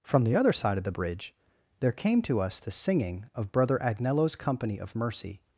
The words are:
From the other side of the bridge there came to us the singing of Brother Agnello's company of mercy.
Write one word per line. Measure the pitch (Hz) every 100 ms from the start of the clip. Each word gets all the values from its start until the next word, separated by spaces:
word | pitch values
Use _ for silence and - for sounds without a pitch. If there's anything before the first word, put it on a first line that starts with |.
From | - 139
the | 113
other | 165 262
side | - 107 98
of |
the | 98
bridge | 92 87 87 - _ _ _ _ _
there | 127
came | - 208 233
to | 226 117
us | 95 -
the | -
singing | - - 185 92 90 110
of | - 104
Brother | 127 127 131
Agnello's | 127 107 123 143 160
company | - - 127 117 98
of | 95
mercy. | 113 117 - 95 101 _